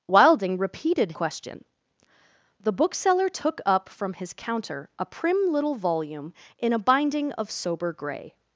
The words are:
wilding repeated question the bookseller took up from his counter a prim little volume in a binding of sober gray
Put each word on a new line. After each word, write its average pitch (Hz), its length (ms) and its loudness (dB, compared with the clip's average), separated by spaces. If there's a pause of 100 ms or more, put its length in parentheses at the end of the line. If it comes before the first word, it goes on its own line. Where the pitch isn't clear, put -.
wilding 190 500 6
repeated 196 560 -2
question - 540 -8 (960)
the 214 120 0
bookseller 370 560 2
took - 360 -4
up 190 240 2
from 196 260 -6
his 180 180 -10
counter 180 560 -8 (100)
a 185 60 -4
prim 370 480 0
little 294 220 -2
volume 160 580 -4 (260)
in 233 140 0
a 226 60 0
binding 285 540 2
of 214 180 -6
sober 170 420 -4
gray 143 440 -10 (180)